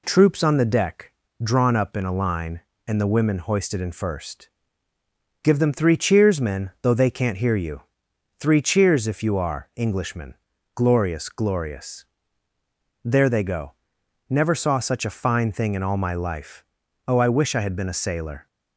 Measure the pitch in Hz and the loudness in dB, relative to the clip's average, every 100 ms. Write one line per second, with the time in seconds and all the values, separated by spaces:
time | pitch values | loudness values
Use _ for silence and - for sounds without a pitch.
0 | - - 196 - 160 147 117 117 87 - | 2 6 4 4 0 2 2 2 -2 -6
1 | - _ _ _ 110 131 127 117 98 104 | -20 _ _ _ 0 2 2 2 0 -4
2 | 92 92 95 85 82 85 _ _ - 107 | -4 -2 -2 -2 -6 -10 _ _ -6 -2
3 | 101 113 110 95 85 104 - 98 90 - | 2 2 2 -2 -2 -4 -2 -6 -6 -6
4 | 92 73 - - - _ _ _ _ _ | -8 -8 -12 -20 -20 _ _ _ _ _
5 | _ _ _ _ 151 143 151 - 165 165 | _ _ _ _ 0 2 2 2 2 2
6 | - 196 208 160 113 95 98 _ 123 117 | 4 6 6 4 -2 -2 -6 _ 0 2
7 | 131 - 123 92 120 110 80 71 _ _ | 2 2 -4 0 0 0 -2 -8 _ _
8 | _ _ _ _ 147 151 - 196 190 147 | _ _ _ _ 2 2 2 4 4 4
9 | 107 101 110 98 87 73 - - 113 95 | 0 -2 -2 0 -2 -6 -10 -4 -2 -2
10 | 85 87 71 - _ _ _ - 123 123 | -6 -10 -14 -18 _ _ _ 0 2 4
11 | 95 80 - - 107 92 80 69 - - | 2 -4 -10 -4 -2 -2 -4 -10 -16 -20
12 | _ _ _ _ _ _ _ _ _ _ | _ _ _ _ _ _ _ _ _ _
13 | 120 135 139 117 95 85 71 _ _ _ | 0 2 4 2 -2 -6 -8 _ _ _
14 | _ _ _ 135 156 160 151 135 - 127 | _ _ _ -2 0 0 0 -2 -2 -4
15 | 107 - 123 120 113 101 110 98 95 98 | -6 -4 -2 0 -2 -2 -4 -2 -2 -2
16 | 92 87 87 80 - - _ _ _ _ | -2 -4 -6 -8 -12 -20 _ _ _ _
17 | - 123 123 123 151 123 101 92 92 87 | -2 0 2 2 0 -2 -4 -4 -6 -6
18 | 101 85 80 69 _ _ _ | -4 -6 -6 -12 _ _ _